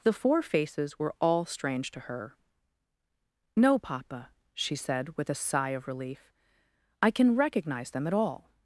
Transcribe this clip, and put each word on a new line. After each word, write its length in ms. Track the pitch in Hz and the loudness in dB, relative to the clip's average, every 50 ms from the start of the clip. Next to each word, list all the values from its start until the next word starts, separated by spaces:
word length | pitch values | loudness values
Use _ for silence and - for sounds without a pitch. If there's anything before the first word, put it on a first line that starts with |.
| _ | _
The 100 | 226 208 | 2 0
four 280 | - - 254 302 330 | 2 2 2 2 2
faces 580 | 311 - - 160 151 151 - - 147 143 - _ | 2 0 0 0 0 0 -4 -4 -4 -6 -4 _
were 160 | 151 151 - _ | -4 -4 -2 _
all 260 | - 165 170 170 170 | 2 4 4 2 0
strange 460 | - - - - 139 131 127 131 - | -4 -8 -6 -4 -2 -2 -2 -4 -6
to 100 | - 123 | -10 -12
her. 360 | - - 123 123 107 131 - _ _ _ _ _ _ _ _ _ _ _ _ _ _ _ _ _ _ _ _ _ _ _ _ | -10 -8 -8 -8 -8 -12 -14 _ _ _ _ _ _ _ _ _ _ _ _ _ _ _ _ _ _ _ _ _ _ _ _
"No, 240 | 214 240 269 277 233 | 4 6 6 4 2
papa," 500 | - - 139 127 127 _ 135 123 123 - _ _ _ _ _ | 0 -6 -8 -8 -8 _ -12 -12 -12 -16 _ _ _ _ _
she 220 | - - - 151 | -8 -6 -4 -4
said, 420 | 139 - - 135 127 127 160 156 | -4 -2 -2 -2 -2 -2 -4 -6
with 120 | - 147 - | -4 -2 -2
a 60 | 147 | -2
sigh 340 | - - - - 139 135 135 | -2 -2 0 0 0 0 0
of 180 | 135 131 127 | -4 -6 -6
relief, 440 | - 131 131 131 131 139 - _ _ _ _ _ _ _ _ _ _ _ _ _ _ _ _ | -8 -8 -8 -8 -10 -10 -12 _ _ _ _ _ _ _ _ _ _ _ _ _ _ _ _
"I 100 | - 220 | 2 2
can 240 | - - 254 247 233 | 4 6 6 6 6
recognize 560 | 247 285 302 - 208 151 160 135 120 123 - | 4 2 2 0 -2 -2 -2 -4 -4 -6 -6
them 160 | - 131 143 | -6 -4 -2
at 60 | 165 190 | 0 0
all." 380 | 208 220 175 127 - _ _ _ _ _ | 0 0 0 -4 -8 _ _ _ _ _